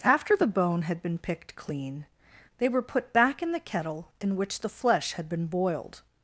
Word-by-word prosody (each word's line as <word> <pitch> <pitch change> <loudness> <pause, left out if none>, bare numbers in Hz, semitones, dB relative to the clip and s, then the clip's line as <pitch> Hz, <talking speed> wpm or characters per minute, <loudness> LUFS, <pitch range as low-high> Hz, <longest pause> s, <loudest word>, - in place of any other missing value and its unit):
After 295 +11 +6
the 395 - +3
bone 175 -4 +2
had 170 0 -3
been 170 -1 -3
picked 170 -1 -7
clean 140 0 -8 0.5
they 250 +1 +3
were 255 0 +2
put 250 +1 -3
back 245 +7 +6
in 340 -1 -1
the 335 - -1
kettle 160 - -5
in 200 -1 0
which 195 +1 -2
the 220 - -4
flesh 235 +3 +2
had 170 -3 -7
been 170 0 -2
boiled. 180 -2 -2
180 Hz, 200 wpm, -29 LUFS, 165-245 Hz, 0.5 s, After